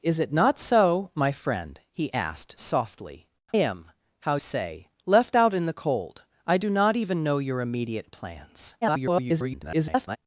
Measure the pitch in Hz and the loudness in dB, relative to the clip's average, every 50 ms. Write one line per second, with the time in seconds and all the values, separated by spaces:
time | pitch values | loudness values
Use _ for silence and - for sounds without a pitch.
0 | - 165 165 160 151 107 139 156 190 262 302 - - - 247 226 202 175 170 185 | 0 0 0 0 0 0 2 4 4 4 2 0 -2 4 6 6 6 6 4 0
1 | 196 - _ 156 139 139 139 - - 147 120 92 82 78 71 - _ _ _ - | -2 -6 _ 0 0 0 0 -2 -2 -2 -2 -2 -4 -10 -14 -18 _ _ _ -6
2 | 156 - - 123 90 78 78 - - - - - - - 165 135 117 - - - | -6 -2 -2 -2 -2 -4 -6 -10 -16 -18 -16 -14 -6 -2 -2 -2 -2 -2 -10 -16
3 | 104 78 71 73 _ _ _ _ _ _ - 214 170 117 92 90 82 82 _ _ | -14 -14 -14 -16 _ _ _ _ _ _ 0 0 2 0 -2 -6 -12 -20 _ _
4 | _ _ _ _ - 151 147 143 - - - 127 95 85 80 78 80 _ _ _ | _ _ _ _ -4 -2 -2 -2 -4 -4 -4 -4 -4 -4 -8 -12 -16 _ _ _
5 | _ 180 190 226 247 - - 240 233 226 196 180 170 165 156 - - 160 131 110 | _ 4 4 4 4 4 4 4 4 4 2 0 -2 -2 -4 -4 -2 -2 -2 -2
6 | 87 - - - _ _ _ _ _ - 175 190 202 208 202 202 202 214 220 240 | -4 -8 -14 -20 _ _ _ _ _ 0 0 0 2 0 2 2 2 2 2 0
7 | 220 180 185 170 156 151 143 143 139 135 127 127 123 120 120 120 120 113 113 107 | -2 -2 -2 -2 0 0 0 0 -2 -2 -2 -2 -2 -2 -2 -2 -2 -2 -4 -6
8 | - _ - - - 90 85 76 - - _ - - - - _ 233 214 151 143 | -8 _ -16 -14 -12 -12 -12 -14 -18 -20 _ -20 -20 -20 -6 _ -2 0 0 0
9 | 131 151 175 180 123 123 170 160 123 131 131 - - - 160 160 156 156 - 254 | 0 0 0 0 2 0 -2 -2 -2 -6 -8 -10 -10 -2 -2 -2 0 0 -2 -2
10 | - - 208 - _ | -2 -4 -10 -10 _